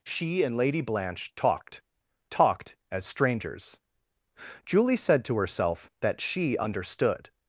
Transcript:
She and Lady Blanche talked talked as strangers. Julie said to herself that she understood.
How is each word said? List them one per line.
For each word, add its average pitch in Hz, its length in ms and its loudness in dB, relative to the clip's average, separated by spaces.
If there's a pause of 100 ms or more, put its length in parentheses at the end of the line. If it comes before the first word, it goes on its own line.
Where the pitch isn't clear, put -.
She 175 380 -2
and 120 160 2
Lady 139 240 2
Blanche 101 540 -4
talked - 480 -2 (480)
talked - 440 2 (140)
as 95 160 -4
strangers. 113 800 -4 (800)
Julie 247 320 4
said 147 300 2
to 123 100 0
herself 90 640 -2
that - 220 0
she 156 340 -2
understood. 101 720 -2 (180)